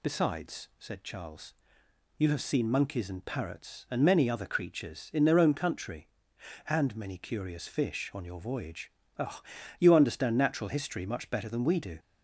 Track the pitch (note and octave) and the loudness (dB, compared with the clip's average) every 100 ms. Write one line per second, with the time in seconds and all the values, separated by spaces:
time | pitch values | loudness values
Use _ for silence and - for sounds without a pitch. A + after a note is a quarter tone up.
0 | E3 - D#3 D#2+ D2+ - - _ - G2 | -4 0 -2 -2 -8 -14 -16 _ -12 -10
1 | - G2+ E2 D#2 - _ _ _ _ _ | -8 -10 -10 -12 -18 _ _ _ _ _
2 | _ _ D3+ C#3+ - C3+ A2+ C3 C#3 B2 | _ _ 0 2 0 0 2 2 2 0
3 | F#2+ F#2 - C#3+ F#2+ F2+ - - - B2 | -4 -8 -6 -6 -6 -8 -16 -20 -6 2
4 | D#3 F#3 A#2+ A#2 G2 - F2 - E2+ E2 | 4 6 4 0 -4 -6 -6 -10 -12 -12
5 | - D#3+ D3+ E3+ D#3+ C#3+ F3+ - - D#2+ | -8 2 6 8 6 4 -2 -4 -8 -12
6 | - _ _ _ - - - D#3+ C3+ G#2+ | -14 _ _ _ -20 -18 -2 0 0 -2
7 | G2+ F#2 - A2 F#2 E2+ - - A2+ - | -8 -8 -6 -6 -4 -8 -6 -2 -2 -4
8 | - G2+ F2 F2 G2+ C3 D#2+ E2 - _ | -8 -8 -10 -8 -6 -6 -8 -12 -16 _
9 | _ - C3 - - - - - F3 E3 | _ -8 -8 -8 -16 -18 -18 6 8 10
10 | C3 - B2 A#2 C#3 - G2+ C#3+ - G2+ | 8 4 0 4 2 0 -4 -4 -4 -6
11 | F#2 A#2+ - A2 G#2 A#2 B2 F#3 G2 D#2+ | -4 -6 -4 -4 -4 -2 0 0 -2 -12
12 | _ _ | _ _